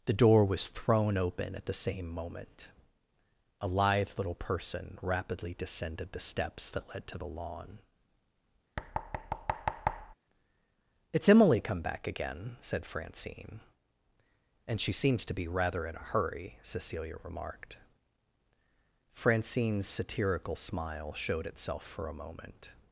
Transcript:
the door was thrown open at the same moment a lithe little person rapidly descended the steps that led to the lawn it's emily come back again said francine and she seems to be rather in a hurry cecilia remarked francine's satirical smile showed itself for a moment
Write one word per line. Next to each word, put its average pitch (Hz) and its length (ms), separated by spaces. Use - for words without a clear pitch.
the 123 80
door 110 300
was 95 220
thrown 107 500
open 92 380
at 92 140
the 92 60
same 90 360
moment 87 600
a 104 60
lithe 98 500
little 87 160
person 87 680
rapidly 90 540
descended 82 580
the - 60
steps - 520
that - 220
led - 120
to - 140
the 78 80
lawn 85 500
it's 160 140
emily 196 340
come 92 180
back - 260
again 92 540
said - 240
francine - 760
and 110 120
she - 140
seems 131 320
to 98 100
be 90 140
rather 90 380
in 80 100
a - 80
hurry 85 560
cecilia 80 640
remarked 82 560
francine's 110 760
satirical 95 680
smile 78 560
showed 80 340
itself - 400
for 80 220
a 76 120
moment - 520